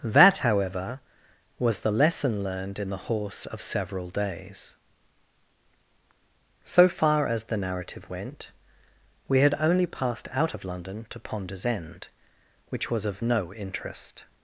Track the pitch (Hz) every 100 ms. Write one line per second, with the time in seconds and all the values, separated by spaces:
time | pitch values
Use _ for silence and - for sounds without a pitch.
0 | 117 117 185 - 127 104 95 92 98 131
1 | _ _ _ _ _ _ 120 107 110 107
2 | 156 - 131 107 98 92 95 98 98 98
3 | - 110 101 - - 107 - 107 92 95
4 | 90 104 101 87 92 98 - _ _ _
5 | _ _ _ _ _ _ _ _ _ _
6 | _ _ _ _ _ _ - - 180 -
7 | 156 151 131 113 - 107 92 92 87 -
8 | - 90 110 147 - _ _ _ _ _
9 | _ _ - 135 143 - 156 180 175 -
10 | 127 113 - 131 160 - 92 90 90 104
11 | 113 110 - 107 92 95 120 107 80 87
12 | - _ _ _ _ _ _ 120 - 113
13 | 104 98 117 117 85 110 98 - 95 -
14 | - - - _